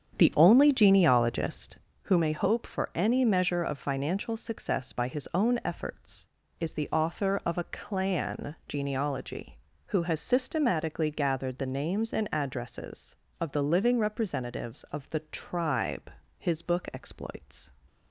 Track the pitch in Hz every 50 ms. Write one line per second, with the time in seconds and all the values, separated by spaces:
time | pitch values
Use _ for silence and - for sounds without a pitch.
0 | _ _ - - 175 - - 147 160 185 226 262 285 302 262 - 214 196 196 196
1 | 180 143 127 120 120 120 - - - - - - - - - - _ _ _ _
2 | _ - 190 170 160 156 156 - - 190 220 233 - - - - - - _ -
3 | 185 220 247 262 262 226 202 185 180 - 180 175 170 - 147 - - 147 135 135
4 | 139 151 185 202 - - 226 220 - - 220 - - - 123 117 120 - - -
5 | 123 127 - 147 - - - 180 214 240 247 233 - 175 170 - - - - _
6 | _ - - - - _ _ _ _ _ _ _ 165 156 - - 151 - - 160
7 | 156 165 - - 208 190 196 202 - - 160 175 170 - - - - - 208 190
8 | 190 196 190 143 101 - - - - 147 156 - _ - - 143 139 143 135 131
9 | 143 147 139 120 - - - - - - - - _ _ _ _ _ - - 180
10 | 170 170 165 156 - - 247 269 - - - 311 302 240 180 160 - 160 - -
11 | 160 156 143 - 143 139 135 131 135 131 123 127 135 131 131 139 147 165 190 208
12 | 226 220 - 220 220 - - 156 143 139 - 127 120 - - - - - - -
13 | - - - _ _ _ _ _ 165 147 - 147 143 147 160 185 202 240 247 240
14 | 220 214 208 - 226 185 - 135 123 120 123 123 123 117 127 - - _ - 147
15 | - - - 151 - _ - - - - - 175 170 156 135 117 95 76 71 -
16 | _ - - - _ _ _ _ - 180 165 - - - 175 180 - - - -
17 | - - - - - - - - - - - - - - - _ _ - _ _
18 | _ _